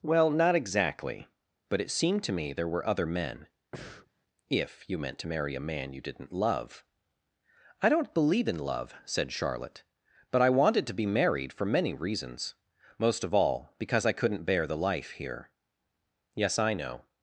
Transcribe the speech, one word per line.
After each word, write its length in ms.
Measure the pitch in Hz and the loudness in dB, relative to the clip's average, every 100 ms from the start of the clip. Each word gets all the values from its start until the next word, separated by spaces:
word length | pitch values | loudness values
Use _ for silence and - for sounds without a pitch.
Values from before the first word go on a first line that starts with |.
"Well 280 | 156 165 160 | 2 4 4
not 240 | 156 170 | 4 4
exactly. 720 | 175 107 101 85 - 67 52 - _ _ _ _ | 4 2 2 2 0 -6 -8 -14 _ _ _ _
But 120 | 95 | -2
it 100 | - | 0
seemed 320 | - 165 202 | 0 2 2
to 80 | - | 0
me 220 | 92 73 | -2 -2
there 140 | 69 85 | -2 -2
were 180 | 85 | 0
other 200 | - 90 | 0 0
men, 420 | 82 87 73 57 - _ _ - - - _ _ _ _ _ | 0 0 -2 -6 -16 _ _ -14 -14 -18 _ _ _ _ _
if 340 | 113 71 - - | -2 -2 -10 -8
you 100 | 90 | -4
meant 220 | 69 - | -4 -6
to 80 | |
marry 300 | 82 80 73 | -6 -4 -4
a 60 | 67 | -4
man 320 | 76 78 67 | -4 -6 -6
you 80 | 67 | -8
didn't 320 | 69 - - | -10 -10 -10
love." 540 | 90 110 71 58 - _ _ _ _ _ _ _ _ - _ | -2 -2 -2 -6 -16 _ _ _ _ _ _ _ _ -20 _
"I 80 | 208 | 2
don't 240 | 320 262 | 2 2
believe 340 | 170 147 214 151 | 2 2 2 0
in 100 | 82 | -2
love," 360 | 69 62 62 - | -2 -4 -6 -14
said 260 | - - 69 | -6 -2 -2
Charlotte. 520 | - 73 60 62 - _ _ _ _ _ | -2 -4 -4 -8 -14 _ _ _ _ _
"But 100 | 127 | 4
I 80 | 127 | 4
wanted 380 | 127 165 226 135 | 6 4 2 -2
to 120 | 98 | -2
be 60 | |
married 480 | 104 107 170 73 67 | 2 2 2 0 -4
for 140 | - 101 | -4 0
many 260 | 147 147 | 2 0
reasons 600 | 67 85 110 65 62 - - _ _ - - | -2 -4 -4 -6 -10 -12 -12 _ _ -20 0
most 260 | 113 110 | 2 2
of 120 | 90 | 2
all, 400 | 101 80 62 73 _ | 4 4 0 -8 _
because 300 | 107 117 110 | 0 2 2
I 100 | - | 2
couldn't 300 | 117 98 82 | 0 0 0
bear 200 | 92 78 | 0 2
the 100 | 78 | 0
life 340 | 95 82 - | 0 0 -6
here." 400 | - 67 58 - _ _ _ _ _ _ _ _ | -10 -8 -8 -12 _ _ _ _ _ _ _ _
"Yes 220 | - 101 - | -2 0 2
I 160 | 110 | 0
know. 300 | 98 67 62 _ _ | 0 -4 -8 _ _